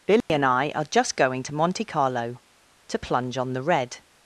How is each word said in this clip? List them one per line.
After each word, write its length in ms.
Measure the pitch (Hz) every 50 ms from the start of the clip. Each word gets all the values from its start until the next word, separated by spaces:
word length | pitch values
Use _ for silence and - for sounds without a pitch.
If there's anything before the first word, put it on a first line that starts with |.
| _
"Billy 260 | - 196 233 - - 165
and 100 | 143 143
I 280 | 131 127 127 143 151
are 120 | - - 156
just 320 | - - 233 247 - -
going 280 | - 139 131 127 131 127
to 100 | - 147
Monte 320 | 151 160 175 185 - 220
Carlo, 560 | - - 156 139 131 127 120 117 120 123 - _ _ _ _ _ _ _ _ _
to 120 | - - -
plunge 380 | - - 156 127 127 127 120
on 160 | 131 127 131 127
the 80 | 127
red. 380 | 131 160 175 147 127 120 - - _ _ _ _ _